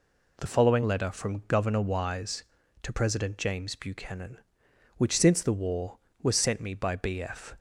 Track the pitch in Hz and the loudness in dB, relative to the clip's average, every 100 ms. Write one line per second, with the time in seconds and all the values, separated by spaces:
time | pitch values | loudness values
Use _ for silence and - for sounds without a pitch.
0 | _ _ _ - - - 120 120 117 98 | _ _ _ -10 -2 4 6 6 2 0
1 | 95 - 101 101 - 110 107 107 101 92 | -2 -4 -6 -6 0 2 2 0 0 0
2 | 90 92 98 - _ _ _ _ - - | -2 -4 -6 -10 _ _ _ _ -8 0
3 | 113 107 101 101 104 95 92 - 98 95 | 0 0 -4 -2 -4 -4 -6 -8 -10 -10
4 | - 92 92 131 _ _ _ _ _ - | -10 -10 -10 -14 _ _ _ _ _ -2
5 | 120 - 165 175 - 101 92 87 90 - | 0 6 6 6 0 0 -2 -2 -4 -10
6 | _ _ 131 - - 110 107 95 95 92 | _ _ 0 2 0 -2 -6 -4 -2 -2
7 | 98 92 90 - - - | -4 -4 -8 -10 -16 -18